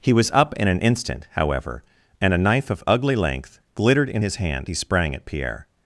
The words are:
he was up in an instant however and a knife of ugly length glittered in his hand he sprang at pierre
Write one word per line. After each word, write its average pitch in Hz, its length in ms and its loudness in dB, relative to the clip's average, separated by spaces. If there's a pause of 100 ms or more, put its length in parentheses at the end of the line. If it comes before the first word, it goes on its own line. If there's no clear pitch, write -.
he 131 120 2
was 113 180 4
up 147 260 2
in 101 100 0
an 90 120 2
instant 113 540 -2
however 67 500 -4 (360)
and 95 140 2
a 87 40 4
knife 104 340 0
of 95 160 -6
ugly 127 280 0
length 71 460 -4 (140)
glittered 131 340 4
in 104 140 -2
his 101 160 -2
hand 78 320 -4
he 90 100 -8
sprang 82 400 -2
at - 120 -14
pierre 62 400 -8 (200)